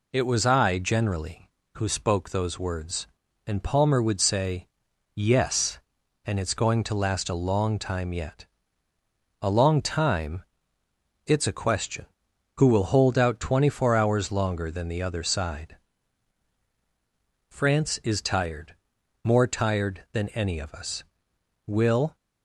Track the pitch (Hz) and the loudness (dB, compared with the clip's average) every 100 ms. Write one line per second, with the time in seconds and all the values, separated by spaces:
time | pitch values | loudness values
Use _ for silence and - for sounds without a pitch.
0 | _ 131 127 120 120 135 107 92 92 113 | _ -2 0 2 4 4 4 2 0 0
1 | 110 85 78 - _ _ _ - 107 - | 0 -2 -6 -12 _ _ _ -6 -4 -2
2 | - 101 - 95 90 87 90 82 80 - | 0 0 0 -4 -4 -4 -6 -6 -8 -10
3 | - _ _ _ - 101 - 139 151 135 | -10 _ _ _ -6 -4 0 2 4 4
4 | 110 101 - 101 95 90 - _ _ _ | 2 0 -2 -2 -4 -6 -10 _ _ _
5 | _ - 104 120 98 - - - _ _ | _ -4 2 2 2 -2 -4 -6 _ _
6 | _ _ - 101 90 - 113 113 104 104 | _ _ -4 -4 -2 0 2 2 0 -2
7 | 98 92 - 87 90 101 110 107 - 92 | 0 -2 -4 -4 0 0 0 -2 -4 -4
8 | 90 87 76 - - _ _ _ _ _ | -4 -6 -8 -12 -20 _ _ _ _ _
9 | _ _ _ _ 101 104 143 156 - - | _ _ _ _ 0 4 4 4 0 -2
10 | 156 87 76 90 - _ _ _ _ _ | 0 0 -4 -10 -14 _ _ _ _ _
11 | _ _ - 151 - - 117 104 - - | _ _ -2 0 0 -2 -2 -2 -4 -10
12 | 85 _ _ _ _ - 135 110 95 135 | -14 _ _ _ _ 2 4 6 4 4
13 | 131 123 123 113 - 131 143 - 127 113 | 4 4 0 0 -2 2 2 2 2 2
14 | 107 104 92 98 95 87 82 85 85 85 | 2 0 -2 -2 -2 -2 -6 -6 -6 -4
15 | 92 85 80 - 87 76 76 - _ _ | -4 -4 -4 -2 -4 -6 -14 -20 _ _
16 | _ _ _ _ _ _ _ _ _ _ | _ _ _ _ _ _ _ _ _ _
17 | _ _ _ _ _ - 143 147 151 - | _ _ _ _ _ -2 2 2 0 -4
18 | 117 104 - 95 85 78 76 - _ _ | -2 -2 0 -2 -2 -8 -16 -20 _ _
19 | _ _ 113 120 123 - 110 107 101 95 | _ _ 2 4 4 0 0 0 -2 -6
20 | - 113 101 117 101 80 71 - - - | -6 -4 -4 -2 -2 -2 -8 -12 -10 -10
21 | - _ _ _ _ _ - 104 117 117 | -12 _ _ _ _ _ -4 0 2 2
22 | 156 _ _ _ | 0 _ _ _